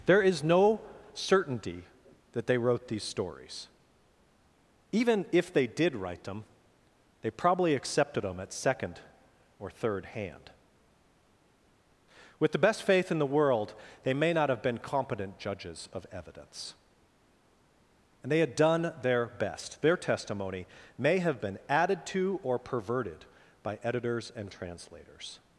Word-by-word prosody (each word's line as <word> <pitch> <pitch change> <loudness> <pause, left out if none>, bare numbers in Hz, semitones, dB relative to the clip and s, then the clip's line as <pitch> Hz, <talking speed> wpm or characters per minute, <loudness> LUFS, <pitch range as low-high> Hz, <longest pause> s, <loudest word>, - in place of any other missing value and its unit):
There 180 +5 +8
is 185 -6 +3
no 195 +7 +6 0.3
certainty 120 - 0 0.5
that 115 - -6
they 125 - +4
wrote 120 +1 +1
these 110 -4 -5
stories. - - -7 1.2
Even 220 -3 +3
if 180 +1 +3
they 130 - +4
did 155 +8 +1
write 90 -4 -8
them, 105 +2 -10 0.8
they 110 - -3
probably 175 -1 +3
accepted 145 -1 0
them 95 -2 -6
at 95 0 -11
second 100 -8 -2 0.6
or - - -10
third - - -4
hand. - - -11 1.9
With 155 - +3
the - - 0
best 220 - +4
faith 185 -1 +4
in 170 - +1
the 145 - +3
world, 135 -7 +2 0.3
they 130 0 0
may 160 +4 +3
not 150 -3 +3
have 125 -5 -1
been 120 -3 -1
competent 105 -9 -4
judges 95 -5 -9
of - - -10
evidence. - - -13 1.5
And - - -8
they 155 - +4
had 160 - +2
done 165 +2 +3
their 120 -2 +2
best - - -7
their - - +5
testimony 95 -3 -4 0.3
may 145 +10 +3
have 165 -9 -1
been 100 0 -6
added 175 +7 +2
to 190 -1 -1
or 125 -2 -1
perverted 125 0 -5 0.4
by 105 0 -6
editors 120 -1 -3
and 105 -5 -11
translators. 85 -2 -14
130 Hz, 140 wpm, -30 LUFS, 105-170 Hz, 1.9 s, There